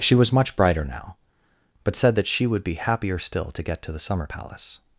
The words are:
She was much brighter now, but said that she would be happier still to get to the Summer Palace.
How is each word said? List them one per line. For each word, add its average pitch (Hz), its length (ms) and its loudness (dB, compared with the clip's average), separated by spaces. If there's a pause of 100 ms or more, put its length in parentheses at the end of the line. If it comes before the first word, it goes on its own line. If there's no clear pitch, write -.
She - 140 6
was 120 180 6
much 131 220 2
brighter 87 280 4
now, 67 320 -10 (680)
but - 120 -2
said 120 200 4
that 104 120 0
she - 200 0
would 107 160 0
be 87 100 -2
happier 98 460 -2
still 76 320 -4
to - 120 -8
get 82 200 -6
to - 80 -10
the 78 80 -8
Summer 90 280 -2
Palace. - 540 -14 (180)